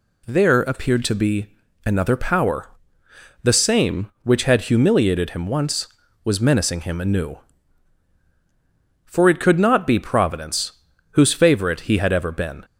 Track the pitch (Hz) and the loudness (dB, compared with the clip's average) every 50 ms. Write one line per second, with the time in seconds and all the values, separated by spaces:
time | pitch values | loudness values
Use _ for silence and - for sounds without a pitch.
0 | _ _ _ _ _ 117 120 170 202 180 131 123 - 131 131 - - 135 123 120 | _ _ _ _ _ -4 0 2 4 4 4 2 2 -2 -6 -6 -2 0 0 0
1 | 120 - 110 98 110 104 104 104 101 - _ _ _ _ _ _ _ 110 104 95 | 0 -2 -2 0 0 0 0 -4 -6 -10 _ _ _ _ _ _ _ -2 -2 0
2 | 92 101 127 127 - - 180 185 143 98 76 - - - - _ _ _ _ _ | 0 0 -2 -2 -2 -2 -2 0 0 -2 -2 -4 -8 -14 -20 _ _ _ _ _
3 | _ _ - - - - _ _ - 123 120 - - - 226 233 151 85 - 90 | _ _ -20 -20 -20 -20 _ _ 0 0 2 2 0 0 0 0 0 0 -2 -4
4 | 107 - _ _ _ 117 123 123 - 135 127 110 - - 120 113 131 185 233 190 | -8 -10 _ _ _ 0 0 2 4 2 2 2 2 0 2 2 4 4 4 2
5 | 113 95 90 87 87 82 - 85 85 95 123 151 143 151 - - - _ _ _ | 2 2 0 0 -4 -4 -6 -8 -6 -4 -4 -4 -4 -4 -6 -8 -8 _ _ _
6 | _ _ _ _ _ 113 104 95 113 143 147 101 90 - 87 85 80 92 82 87 | _ _ _ _ _ -4 -2 0 2 2 2 2 0 -2 -6 -6 -6 -8 -6 -4
7 | 90 98 98 95 80 71 69 - _ _ _ _ _ _ _ _ _ _ _ _ | -2 -2 -2 -2 -2 -6 -10 -16 _ _ _ _ _ _ _ _ _ _ _ _
8 | _ _ _ _ _ _ _ _ _ _ _ _ _ _ _ _ _ _ _ _ | _ _ _ _ _ _ _ _ _ _ _ _ _ _ _ _ _ _ _ _
9 | _ _ - 170 180 185 170 175 - 180 175 165 196 220 254 214 175 139 123 98 | _ _ 0 2 4 4 2 2 2 2 2 2 2 2 2 0 0 0 -2 -2
10 | - - - 117 98 82 85 80 78 78 - - - - _ _ _ _ _ _ | -2 -2 0 0 0 0 -2 -8 -10 -8 -8 -8 -8 -8 _ _ _ _ _ _
11 | _ _ _ - 143 - - - 170 170 147 104 95 87 82 - - - 110 90 | _ _ _ 2 2 2 4 4 4 4 4 2 0 -4 -4 -4 -2 -2 0 0
12 | 98 92 92 90 85 85 80 - 85 78 69 71 - _ _ | 2 0 0 0 -2 -4 -6 -6 -8 -8 -8 -16 -20 _ _